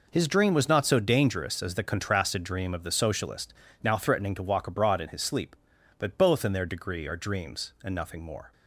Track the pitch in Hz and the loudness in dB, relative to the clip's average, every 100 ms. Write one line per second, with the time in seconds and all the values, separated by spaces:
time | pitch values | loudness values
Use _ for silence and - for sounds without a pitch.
0 | _ 170 160 190 208 160 127 156 - 117 | _ 0 2 4 6 4 4 4 4 2
1 | 104 123 139 90 65 - 90 90 104 101 | 4 4 4 2 -4 -4 -4 -4 -2 -4
2 | - 101 95 95 87 92 90 87 87 - | 2 2 2 -2 -4 -4 -2 -4 -4 0
3 | 110 101 82 - - - - _ 113 107 | 0 0 -6 -8 -12 -14 -20 _ -2 0
4 | - 127 101 98 92 98 - 90 107 92 | 0 0 -2 -4 -2 -2 -2 0 2 2
5 | 80 87 - 139 - - _ _ _ _ | -4 -6 -4 -4 -6 -14 _ _ _ _
6 | 104 - 185 151 107 95 87 87 - 85 | -8 2 4 4 0 -2 -4 -6 -6 -6
7 | 73 85 104 98 80 57 - _ 98 92 | -6 -8 -4 -6 -6 -12 -12 _ -6 -6
8 | 82 82 82 73 - _ | -6 -10 -12 -14 -16 _